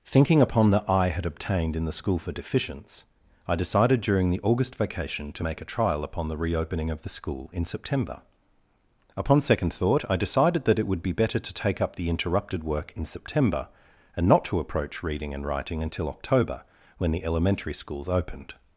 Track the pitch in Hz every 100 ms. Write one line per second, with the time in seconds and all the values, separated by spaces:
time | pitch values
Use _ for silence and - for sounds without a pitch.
0 | - 135 139 160 143 117 107 101 - 95
1 | 92 85 82 78 - 92 82 78 80 -
2 | - 90 - 76 - 131 - 69 - -
3 | - _ _ _ - 85 90 101 117 127
4 | 104 95 90 90 101 120 127 - 104 -
5 | 71 - 73 - 82 80 - - 107 76
6 | 73 87 80 78 82 82 80 85 80 80
7 | - - - 67 69 87 82 - - 139
8 | 107 62 _ _ _ _ _ _ _ _
9 | _ - - 143 - 110 87 - 92 143
10 | - 92 98 - 160 165 123 104 98 90
11 | 95 87 110 113 - - 104 90 95 -
12 | 85 82 87 92 - 87 78 76 - -
13 | 80 - - 151 123 71 64 _ _ _
14 | _ - 87 156 - 87 71 80 73 -
15 | 82 73 73 71 71 69 - 80 80 -
16 | 78 - - 131 110 64 - _ _ _
17 | 85 80 82 82 87 101 82 - - 71
18 | 69 90 85 67 69 - _